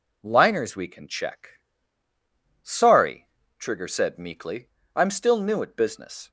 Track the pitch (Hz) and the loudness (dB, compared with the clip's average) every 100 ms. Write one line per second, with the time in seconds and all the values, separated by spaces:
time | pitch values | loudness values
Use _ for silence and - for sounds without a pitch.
0 | _ _ 104 117 190 196 110 98 90 - | _ _ 2 4 4 2 -6 -8 -10 -12
1 | 73 - 73 - - _ _ _ _ _ | -14 -8 -8 -10 -20 _ _ _ _ _
2 | _ _ _ _ _ _ - - 233 165 | _ _ _ _ _ _ -14 2 6 6
3 | 80 - _ _ _ _ - 98 90 - | 4 -4 _ _ _ _ -8 -6 -6 -2
4 | 90 - 87 80 82 110 _ _ _ 151 | -2 -4 -14 -12 -12 -12 _ _ _ -2
5 | 190 196 240 233 196 214 113 - 110 - | -2 0 0 0 -2 -4 -6 -2 -2 -2
6 | - - - | -18 -20 -18